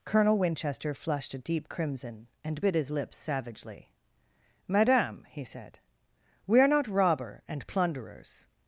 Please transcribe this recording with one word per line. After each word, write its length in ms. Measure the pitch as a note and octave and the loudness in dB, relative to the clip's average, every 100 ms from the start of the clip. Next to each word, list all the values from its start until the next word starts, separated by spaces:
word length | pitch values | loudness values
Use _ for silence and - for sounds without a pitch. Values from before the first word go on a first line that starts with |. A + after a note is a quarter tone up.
Colonel 320 | - G#3+ G#3 G#3+ | 2 2 4 4
Winchester 560 | F3+ E3 D3+ C#3 D3+ | 2 0 -4 -4 -4
flushed 400 | C#3+ - D3 - | -4 -4 -4 -4
a 40 | C3+ | -6
deep 320 | B2+ E3 - | -2 -4 -2
crimson, 580 | - D#3 C3+ B2 A2 A#2 _ | -4 -4 -4 -8 -12 -18 _
and 180 | D3+ D3+ | -6 0
bit 160 | G3 | 2
his 160 | E3 C3 | 2 0
lips 260 | D3+ B2+ - | -2 -2 -4
savagely. 720 | - C#3 A#2+ A2 A#2 G2+ - _ _ _ _ _ _ _ - | -2 -2 -4 -10 -12 -14 -18 _ _ _ _ _ _ _ 0
"Madame," 580 | G3 A3 C4 C3 G2 - | 4 6 4 2 -4 -12
he 160 | - | -10
said, 340 | B2+ C3 G#2+ - _ _ _ _ _ _ - | -8 -10 -14 -20 _ _ _ _ _ _ 2
"we 140 | A#3 | 6
are 60 | C#4 | 6
not 200 | D4 B3 | 4 2
robber 560 | G3 F#3 D#3 A2+ A2+ - | 2 4 2 -2 -12 -8
and 180 | C#3+ - | -8 -4
plunderers. 800 | F#3+ F3 C#3 G2+ D#2 - - - _ | 0 0 -2 -8 -10 -10 -10 -12 _